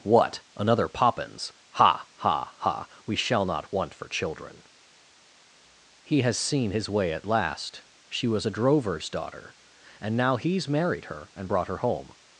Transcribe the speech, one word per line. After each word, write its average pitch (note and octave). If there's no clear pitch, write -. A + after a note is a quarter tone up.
"What! G2+
another G#2+
Poppins! -
Ha! -
ha! D2
ha! -
We G#2+
shall G#2+
not E2
want F#2
for -
children." -
"He C#3+
has A#2+
seen B2+
his G#2
way G2
at D#2+
last. F#2+
She -
was G#2+
a G#2+
drover's A2
daughter; -
and A2
now B2+
he's E3
married D3
her D2+
and F#2
brought F2+
her F#2
home." D2+